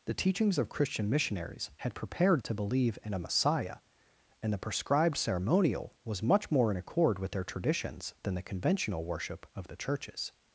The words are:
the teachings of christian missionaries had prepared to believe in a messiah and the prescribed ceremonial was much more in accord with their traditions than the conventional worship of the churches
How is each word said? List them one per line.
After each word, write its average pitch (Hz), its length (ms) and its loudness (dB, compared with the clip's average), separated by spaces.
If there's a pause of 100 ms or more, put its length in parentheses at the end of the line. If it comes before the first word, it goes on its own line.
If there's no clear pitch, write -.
the 113 100 -2
teachings 190 420 2
of 123 100 2
christian 110 440 0
missionaries - 640 -2
had - 160 -4
prepared 170 500 2
to 113 100 -4
believe 110 500 2
in 107 80 -4
a 95 80 0
messiah 143 580 0 (640)
and 107 120 2
the 98 40 0
prescribed 147 600 2
ceremonial 107 720 2 (140)
was 101 160 -4
much 170 280 2
more 123 220 4
in 92 60 0
accord 107 420 2
with 95 120 -2
their 92 120 -2
traditions 92 800 -4
than 95 140 -2
the 90 60 -2
conventional 90 640 -2
worship 82 500 -6
of 90 140 -8
the - 80 -12
churches - 560 -6 (220)